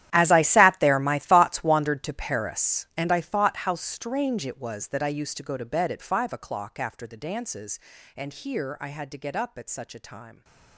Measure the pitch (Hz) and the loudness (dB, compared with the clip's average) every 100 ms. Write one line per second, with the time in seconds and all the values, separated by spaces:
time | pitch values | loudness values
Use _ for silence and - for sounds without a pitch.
0 | _ 170 165 170 156 226 190 - 147 135 | _ 2 6 6 8 8 8 8 4 4
1 | 139 147 - 175 170 - 160 156 147 143 | 0 -2 6 6 6 2 2 2 2 -2
2 | - 139 - 127 101 - - - - - | -6 -8 -2 -2 -2 -4 -4 -4 -6 -4
3 | 170 175 - 208 208 - - 175 - - | 0 0 0 0 0 0 -4 -4 -6 -10
4 | 233 269 277 233 135 131 123 104 - 139 | -6 -2 -2 -2 -6 -6 -8 -8 -6 -4
5 | 147 147 147 - 143 135 120 156 175 107 | -2 -4 -6 -8 -8 -8 -4 -2 -2 -4
6 | - 196 240 123 - 107 101 - 120 - | -2 -2 -2 -6 -8 -8 -6 -6 -8 -8
7 | 113 113 151 214 240 101 104 - - - | -14 -10 -8 -8 -8 -10 -10 -14 -16 -20
8 | - - 139 - 277 247 135 143 143 147 | -20 -12 -12 -10 -6 -4 -4 -8 -10 -10
9 | 139 139 143 185 233 - - - 117 117 | -12 -8 -8 -6 -6 -10 -12 -10 -12 -16
10 | - 117 117 113 _ _ _ | -18 -18 -18 -20 _ _ _